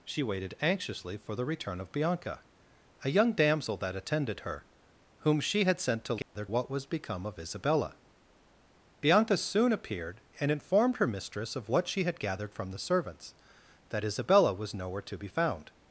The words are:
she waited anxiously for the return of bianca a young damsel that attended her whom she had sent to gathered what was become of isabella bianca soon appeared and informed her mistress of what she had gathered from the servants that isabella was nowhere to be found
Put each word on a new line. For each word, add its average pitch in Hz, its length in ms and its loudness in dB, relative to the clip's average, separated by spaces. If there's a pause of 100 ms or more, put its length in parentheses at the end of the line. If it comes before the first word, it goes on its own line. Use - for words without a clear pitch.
she - 200 -4
waited 95 380 -2
anxiously 151 560 -2
for 107 180 -6
the 120 100 -2
return 131 340 -4
of 90 120 -8
bianca 156 520 -2 (600)
a 135 60 0
young 208 240 4
damsel 151 440 2
that 92 180 -2
attended 117 460 -2
her - 260 -6 (500)
whom 151 220 4
she 202 240 2
had 185 160 4
sent 113 260 0
to 120 120 -2
gathered 101 340 -8
what 120 220 0
was 135 160 -4
become 95 400 -6
of 104 120 -8
isabella 104 600 -2 (1000)
bianca 190 380 4
soon 233 340 2
appeared 90 500 -6 (180)
and 147 100 2
informed 208 460 2
her 175 120 2
mistress 104 480 -6
of 107 120 -6
what 131 200 2
she 190 160 -2
had 170 160 -2
gathered 101 340 -4
from 95 160 -6
the 95 80 -8
servants 147 560 -2 (560)
that 104 140 -2
isabella 123 500 4
was 104 200 -6
nowhere 92 280 -6
to - 160 -10
be 101 100 -8
found 98 460 -2 (180)